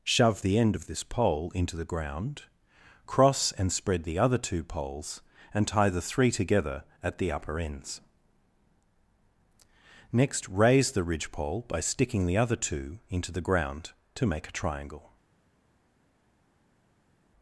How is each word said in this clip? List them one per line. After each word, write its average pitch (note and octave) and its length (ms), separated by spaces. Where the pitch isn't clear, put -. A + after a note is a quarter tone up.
Shove A2+ 380
the G2 160
end A2 180
of F2+ 140
this - 160
pole F2 520
into F2+ 220
the E2 80
ground, E2 600
cross - 460
and F#2+ 200
spread F2 320
the E2+ 140
other B2 200
two F2+ 240
poles, D2 600
and G#2 140
tie G2+ 220
the F2+ 140
three B2+ 280
together E2+ 540
at F2 160
the F2+ 140
upper D2+ 260
ends. D2 420
Next C3 360
raise A#2+ 440
the F#2 120
ridge D#2+ 280
pole D#2+ 340
by E2 140
sticking G2 460
the F2 100
other A#2 200
two D2 440
into F2 220
the F2+ 80
ground D#2+ 520
to - 120
make D#2 220
a - 40
triangle. C#2+ 580